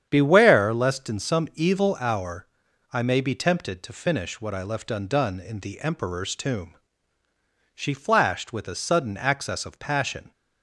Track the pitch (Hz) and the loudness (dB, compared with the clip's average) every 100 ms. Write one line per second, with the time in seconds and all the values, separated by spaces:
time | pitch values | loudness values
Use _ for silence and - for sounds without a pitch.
0 | _ 143 143 190 233 127 104 117 127 - | _ 2 8 8 10 8 6 2 0 0
1 | - 107 - 165 160 - 165 190 196 185 | -6 -6 0 -2 -2 -2 0 2 0 0
2 | 123 107 90 87 _ _ _ _ _ 123 | -2 -2 -4 -10 _ _ _ _ _ -4
3 | 123 131 135 123 175 175 - 92 - - | 0 0 0 -2 0 0 -4 -10 -12 -6
4 | - 139 85 - 110 98 95 110 - 107 | -2 -2 -4 -8 -6 -6 -6 -8 -6 -6
5 | 98 143 120 92 101 107 101 - 151 160 | -2 0 0 -4 -10 -10 -10 -8 -6 -4
6 | 92 87 95 - 139 113 87 _ _ _ | -6 -6 -6 -6 -4 -6 -8 _ _ _
7 | _ _ _ _ _ _ _ - - 139 | _ _ _ _ _ _ _ -8 -6 -4
8 | - 220 113 90 - 110 95 87 - 170 | 2 4 4 0 -6 -8 -8 -8 0 0
9 | 127 98 131 139 - 90 95 - - 147 | 0 -2 -2 -2 -4 -6 -8 -12 -4 -2
10 | 135 - - _ _ _ | -2 -8 -16 _ _ _